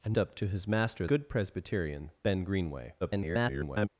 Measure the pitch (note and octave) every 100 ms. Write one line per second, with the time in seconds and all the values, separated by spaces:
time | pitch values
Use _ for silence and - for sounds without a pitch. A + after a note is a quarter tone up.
0 | A2 A2 F#2+ - G2+ G2 G2+ G#2+ A2 -
1 | F2+ D3 C#3+ A#2 G2 F#2 - G#2 D#2+ D2
2 | D#2 _ G#2+ F#2+ F2+ G2 E2 C2+ A#1 -
3 | F2 G#2 D#2+ G#2 A#2+ C#2 D2 C2+ G#2